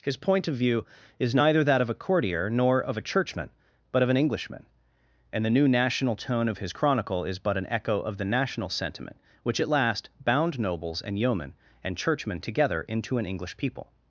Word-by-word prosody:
His 140 Hz, -2 st, -3 dB
point 190 Hz, -1 st, +1 dB
of 155 Hz, -, -1 dB
view 120 Hz, -3 st, +1 dB, 0.3 s
is 125 Hz, 0 st, 0 dB
neither 155 Hz, +3 st, +6 dB
that 140 Hz, -3 st, +5 dB
of 125 Hz, -, 0 dB
a 115 Hz, -, -2 dB
courtier 100 Hz, -, 0 dB
nor 125 Hz, +2 st, +4 dB
of -, -, -4 dB
a -, -, -4 dB
Churchman, -, -, -2 dB, 0.4 s
but 130 Hz, -, +3 dB
of 125 Hz, -, +4 dB
an 130 Hz, -, +4 dB
Englishman, 150 Hz, +3 st, -1 dB, 0.7 s
and 110 Hz, -, -1 dB
the 110 Hz, -, +2 dB
new 140 Hz, +4 st, +6 dB
national 125 Hz, -1 st, +3 dB
tone 115 Hz, +1 st, -1 dB
of 110 Hz, -, -4 dB
his 90 Hz, -3 st, -6 dB
chronicle 110 Hz, -11 st, +1 dB
is 95 Hz, 0 st, -5 dB
but 100 Hz, 0 st, -1 dB
an 95 Hz, -2 st, -3 dB
echo 110 Hz, -2 st, -1 dB
of 110 Hz, -2 st, -6 dB
the 100 Hz, -, -3 dB
national 125 Hz, +6 st, -1 dB
sentiment -, -, -5 dB, 0.3 s
which -, -, -1 dB
at -, -, +1 dB
last -, -, +1 dB
bound 145 Hz, +4 st, +2 dB
nobles 85 Hz, -5 st, -3 dB
and 100 Hz, -1 st, -5 dB
yeomen 105 Hz, -, -1 dB, 0.3 s
and -, -, -4 dB
Churchmen -, -, -1 dB
together -, -, 0 dB
into 115 Hz, +3 st, -3 dB
an 115 Hz, -, -1 dB
English 90 Hz, -1 st, -7 dB
people." -, -, -6 dB
120 Hz, 205 wpm, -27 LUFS, 100-130 Hz, 0.7 s, neither